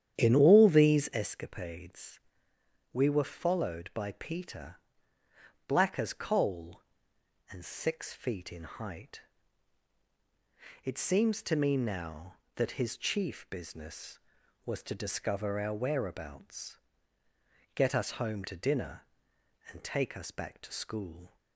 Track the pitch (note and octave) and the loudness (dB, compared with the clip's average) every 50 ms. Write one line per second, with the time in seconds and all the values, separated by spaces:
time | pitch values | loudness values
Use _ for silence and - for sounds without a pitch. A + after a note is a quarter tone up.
0 | _ _ _ - B2+ A2+ A#2 C#3+ C#3+ D#3+ G3 A3 A3 G3 D3+ D3+ D3+ D3+ D3+ D3 | _ _ _ 2 4 6 8 8 10 10 12 12 10 10 10 8 8 8 6 4
1 | C#3 - - A#2 G2+ - - - - - - - F#2 E2+ E2+ E2+ E2+ F2 - - | 2 0 -4 -4 -4 -4 -6 -8 -10 -10 -8 -8 -8 -8 -8 -10 -12 -14 -16 -16
2 | - - - - _ _ _ _ _ _ _ _ _ _ _ _ _ _ - B2+ | -18 -18 -18 -20 _ _ _ _ _ _ _ _ _ _ _ _ _ _ 0 2
3 | C3+ D3 C#3+ D3 C#3 - - - - F3 F#3 F3+ C3+ F2+ E2 E2+ F2+ - _ A2 | 2 4 4 2 0 0 -6 -2 0 0 2 2 0 -2 -2 -6 -10 -6 _ -4
4 | G#2 G#2 G2 _ - - D#3+ F3+ E3+ - - - C#2+ D#2 F2+ _ _ _ _ _ | -4 -4 -6 _ -8 -8 -8 -8 -8 -10 -12 -12 -12 -12 -16 _ _ _ _ _
5 | _ _ _ _ _ _ _ - - - _ _ _ - C3+ D#3+ F#3+ F#3+ - - | _ _ _ _ _ _ _ -20 -20 -20 _ _ _ 0 2 2 2 2 0 -4
6 | A#2 - - _ - - G#3+ G#3 D3 G#2 F#2 F2 E2 E2 E2+ - _ _ _ _ | -4 -4 -6 _ -4 0 2 2 2 2 0 -6 -12 -14 -16 -20 _ _ _ _
7 | _ _ _ _ _ _ _ _ _ _ - F2+ F2 - - - - D#3+ D#3+ _ | _ _ _ _ _ _ _ _ _ _ -14 -14 -12 -12 -10 -2 -2 -2 -2 _
8 | - - - - - B2+ A2 F#2 E2+ - G2 E2+ D#2+ - - - A2+ G2+ E2+ E2+ | -12 -14 -14 -6 -4 -4 -4 -4 -8 -12 -12 -12 -12 -12 -10 -8 -8 -8 -8 -10
9 | A2 - - - - _ _ _ _ _ _ _ _ _ _ _ _ _ _ _ | -14 -16 -20 -20 -20 _ _ _ _ _ _ _ _ _ _ _ _ _ _ _
10 | _ _ _ _ _ _ _ _ _ _ _ _ - - - - _ C3+ B2+ - | _ _ _ _ _ _ _ _ _ _ _ _ -20 -20 -20 -8 _ -6 -2 -2
11 | - - F3+ G3+ A#3 A3+ G3+ - - - D#3+ D3+ C#3+ C#3+ C#3+ C3+ A#2+ A2 G2 F2+ | 0 2 4 4 4 2 0 -2 -2 0 2 2 4 4 2 2 2 0 -2 -2
12 | E2+ E2 D#2 D2+ E2+ F#2 - _ _ _ _ - A#2 - - - B2 A2+ - - | -4 -6 -8 -10 -12 -14 -16 _ _ _ _ -2 -2 -2 0 -2 -2 -2 -2 -4
13 | - - - G#3 G3 C#3+ F2 - - _ - F2+ E2+ - - D#2+ D2+ D#2+ - - | -6 -2 -2 -2 -2 -2 -6 -10 -10 _ -10 -8 -8 -12 -12 -12 -12 -12 -12 -12
14 | - - - - _ _ _ _ _ _ _ _ _ - A2 - - - G#2+ G2 | -14 -16 -16 -20 _ _ _ _ _ _ _ _ _ -6 -6 -6 -6 -8 -6 -6
15 | G#2 G2 - - - A2+ G2+ F#2+ G#2+ G2+ G2+ G#2 G#2 G#2+ G#2+ G#2+ B2 C3+ D3+ C#3 | -4 -4 -4 -2 -2 -2 -2 0 -2 -2 -2 -2 -2 -4 -2 -2 -2 0 0 0
16 | A2 F2+ E2 - D#2+ D2 D2 C#2+ - _ - - - - - _ _ _ _ _ | -2 -2 -6 -8 -10 -10 -12 -14 -18 _ -14 -14 -14 -14 -16 _ _ _ _ _
17 | _ _ _ _ _ _ _ _ _ _ _ _ _ _ _ - C#3 B2+ - A#2+ | _ _ _ _ _ _ _ _ _ _ _ _ _ _ _ 0 2 2 2 0
18 | G#2 - - - B2 A2 A2 G#2 F#2+ - F#2+ E2+ - C3+ D3+ B2+ E2+ C#2 C#2+ - | -2 -2 -4 -4 -4 -2 -2 -4 -6 -8 -10 -2 0 0 0 0 -2 -4 -10 -16
19 | _ _ _ _ _ _ _ _ _ _ _ _ _ - - F2 - - - C#3 | _ _ _ _ _ _ _ _ _ _ _ _ _ -18 -16 -14 -12 -4 -2 -2
20 | C3+ - - F#2+ E2 - _ - F2 - - - - - - - - - A2+ A2 | -2 -2 -4 -12 -12 -10 _ -8 -8 -8 -10 -16 -14 -12 -10 -10 -8 -6 -6 -6
21 | G2+ F2 D#2+ F2 F2 F#2 _ _ _ _ _ | -6 -8 -10 -14 -18 -20 _ _ _ _ _